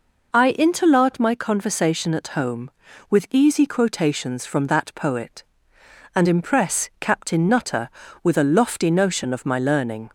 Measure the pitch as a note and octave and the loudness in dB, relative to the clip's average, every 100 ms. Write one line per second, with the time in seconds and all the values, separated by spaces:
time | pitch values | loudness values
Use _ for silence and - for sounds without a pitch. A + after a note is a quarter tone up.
0 | _ _ _ A#3 C4 - D#4+ F4 F4 C4 | _ _ _ 2 2 2 0 2 4 4
1 | C4 - A3+ A#3 - G#3 G3+ - E3 E3 | 2 0 -2 -2 -2 -2 -2 0 0 0
2 | E3+ D#3+ - - B2 A#2+ B2 _ _ - | -2 -4 -4 -6 -4 -6 -12 _ _ -20
3 | _ G3+ - C4 D4 C#4+ C#4+ - A#3 - | _ 0 2 2 4 4 0 0 -2 0
4 | D#3+ D3+ C3+ B2 - D3+ C#3 D3+ - - | -2 -2 -6 -8 -4 -2 0 -2 -2 -6
5 | D#3 B2 A2+ - _ _ _ _ - - | -4 -4 -8 -18 _ _ _ _ -20 -20
6 | - F#3+ F3+ F3 - C4+ F3+ - - _ | -6 0 2 2 0 -2 0 -4 -8 _
7 | - G#3 - E3 F3 A#3+ - A#2 A#2 - | -4 -4 -2 0 2 0 0 -6 -6 -14
8 | - - F3 D#3+ C#3+ F3 A#3+ - E3+ F3 | -20 -4 -2 0 2 2 0 -2 0 2
9 | G3 - B2+ B2+ C#3 B2+ B2+ D3 A#2+ A2 | 0 -2 -6 -6 -4 -2 0 -2 -2 -8
10 | A2 | -12